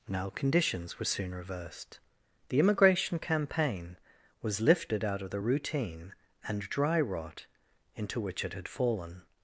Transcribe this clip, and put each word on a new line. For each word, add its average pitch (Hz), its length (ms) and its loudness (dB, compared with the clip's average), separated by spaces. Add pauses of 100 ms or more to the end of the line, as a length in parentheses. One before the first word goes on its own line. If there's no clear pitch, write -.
Now 95 220 -2
conditions 135 680 0
were 113 60 -4
soon 92 280 -2
reversed. 90 640 -10 (500)
The 123 100 4
immigration 190 600 6
campaign 139 800 -2 (440)
was 101 200 -2
lifted 113 420 4
out 98 180 -2
of 95 100 -6
the 101 80 -2
routine 101 760 -2 (340)
and 104 140 -2
dry 151 380 2
rot 87 460 -4 (500)
into 107 240 -2
which 101 240 -2
it 87 100 -4
had 95 140 -8
fallen. 92 540 -2 (220)